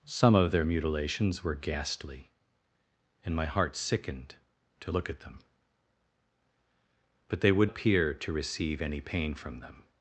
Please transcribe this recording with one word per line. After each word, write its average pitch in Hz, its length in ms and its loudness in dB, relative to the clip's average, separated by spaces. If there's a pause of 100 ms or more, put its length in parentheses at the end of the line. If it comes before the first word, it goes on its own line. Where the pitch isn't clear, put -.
Some 120 320 6
of 90 160 6
their 85 140 2
mutilations 80 760 0
were 78 120 -2
ghastly, 71 760 -8 (920)
and 85 120 -2
my 80 100 0
heart 80 300 -2
sickened - 600 -6 (460)
to - 100 -6
look 85 220 -2
at 76 100 -12
them; - 200 -18 (1900)
but 92 120 -2
they 98 120 6
would 104 180 4
appear 92 500 2
to - 180 -6
receive 78 480 -4
any 73 200 -4
pain 78 340 -4
from 62 240 -12
them. - 240 -18 (180)